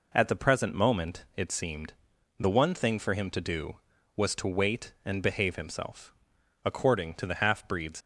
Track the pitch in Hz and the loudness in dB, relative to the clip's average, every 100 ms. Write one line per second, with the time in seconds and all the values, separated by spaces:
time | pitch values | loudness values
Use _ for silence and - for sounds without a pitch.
0 | _ 120 110 104 - 131 101 - 113 107 | _ 2 2 2 4 4 2 2 2 2
1 | 82 - - - 92 - 85 76 78 - | -2 -8 -12 -6 -6 -4 -6 -8 -10 -14
2 | _ _ _ _ 98 107 156 180 113 107 | _ _ _ _ 2 4 2 2 0 0
3 | - 101 95 92 85 82 78 - _ _ | -2 -2 -2 -4 -4 -4 -6 -12 _ _
4 | _ - 101 - 98 92 101 117 - _ | _ -2 -2 0 -2 2 2 0 -10 _
5 | - 98 98 - 95 85 78 - - - | -6 -2 -2 0 -2 -2 -10 -8 -10 -12
6 | - _ _ _ _ _ 101 - 135 113 | -20 _ _ _ _ _ -4 2 2 2
7 | 82 82 92 87 107 107 - 92 78 76 | 0 -8 -6 0 2 0 -2 -6 -6 -10